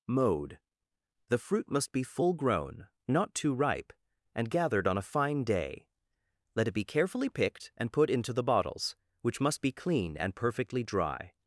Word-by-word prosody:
Mode. 120 - +1 0.7
The 120 - +4
fruit 195 - -2
must 140 -1 +1
be 130 -2 0
full 175 +7 +1
grown, 125 - -1 0.2
not - - +2
too 150 -2 +1
ripe, 145 +3 0 0.4
and 115 0 -1
gathered 160 - +2
on 95 0 +3
a - - -1
fine 145 +5 0
day. 115 - -2 0.7
Let 110 0 +2
it 115 - -1
be 105 - 0
carefully 190 - +1
picked 470 - -2
and - - -3
put 150 0 +5
into 125 0 0
the 125 - 0
bottles, - - +1 0.3
which 120 +2 -1
must 145 +1 +2
be 135 - +1
clean 130 - -1
and 90 +4 -2
perfectly 125 +2 -1
dry. 100 -6 -2
130 Hz, 175 wpm, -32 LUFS, 110-150 Hz, 0.7 s, put